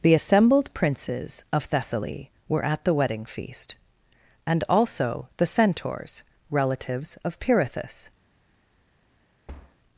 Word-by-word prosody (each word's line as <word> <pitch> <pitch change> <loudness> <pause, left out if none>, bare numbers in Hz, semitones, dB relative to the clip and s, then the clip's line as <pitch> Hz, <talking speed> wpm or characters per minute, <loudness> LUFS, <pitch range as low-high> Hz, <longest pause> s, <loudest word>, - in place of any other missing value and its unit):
The 165 0 +8
assembled 225 - +6
princes 145 - -2
of - - 0
Thessaly - - -3 0.2
were 155 - -1
at 150 +1 -2
the 180 - +4
wedding 125 -7 -1
feast, - - -7 0.7
and 165 -1 +1
also 135 - +2
the 175 - +3
Centaurs, 190 +1 +1 0.3
relatives 130 0 -2
of 175 0 -4
Pirithous. 220 - 0
155 Hz, 100 wpm, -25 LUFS, 135-195 Hz, 0.7 s, The